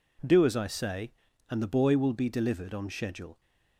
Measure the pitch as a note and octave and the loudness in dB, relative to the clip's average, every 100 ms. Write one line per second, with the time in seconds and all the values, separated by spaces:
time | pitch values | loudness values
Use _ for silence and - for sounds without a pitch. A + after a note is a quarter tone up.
0 | _ - C3 F3+ D3 A#2 G2+ - G#2+ F#2+ | _ -14 4 6 6 2 -4 -6 -6 -6
1 | A2+ _ _ _ _ A#2 G#2+ C3 C3+ C#3+ | -8 _ _ _ _ -4 0 2 4 4
2 | C3+ A#2 B2 B2 A#2 G2 F#2 G2+ G2+ - | 2 0 -4 -2 -2 -4 -8 -8 -8 -8
3 | G#2 F2 E2+ E2 _ _ _ | -8 -8 -16 -16 _ _ _